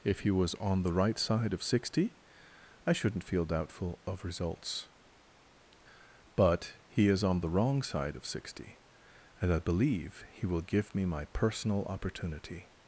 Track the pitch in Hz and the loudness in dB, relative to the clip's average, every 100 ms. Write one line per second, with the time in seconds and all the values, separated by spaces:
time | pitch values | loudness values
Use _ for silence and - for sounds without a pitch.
0 | - 95 107 95 87 - 101 95 90 87 | 0 2 2 4 2 0 0 2 2 4
1 | 101 113 - 113 110 92 - 120 - - | 2 2 0 0 0 -2 0 0 0 0
2 | 175 - - - - - - - - 170 | 0 -4 -20 -20 -20 -20 -20 -8 -2 0
3 | 110 87 - 92 82 82 80 - 90 - | 0 -2 -2 -2 0 -2 -4 -6 -6 -6
4 | - 92 90 85 85 - - - - - | -8 -8 -8 -4 -6 -6 -8 -10 -10 -20
5 | - - - - - - - - - - | -20 -20 -20 -20 -20 -20 -20 -20 -20 -20
6 | - - - - 92 87 - - - - | -20 -20 -8 4 4 4 -4 -16 -6 4
7 | 101 95 104 90 85 90 120 139 - 78 | 4 4 2 2 2 2 2 0 -2 -4
8 | 71 - - - - - - - - - | -4 -8 -10 -10 -12 -16 -18 -20 -20 -20
9 | - - - - 92 82 87 87 147 98 | -20 -20 -20 -4 0 2 2 2 2 0
10 | 73 - - - 95 85 82 101 - 101 | -4 -14 -20 -6 -2 -2 0 0 0 -2
11 | 92 76 73 - 110 - 110 101 - 92 | -2 -2 -6 0 0 0 -2 -2 -2 -6
12 | 92 - 87 76 - 85 - - | -8 -6 -8 -8 -12 -16 -16 -20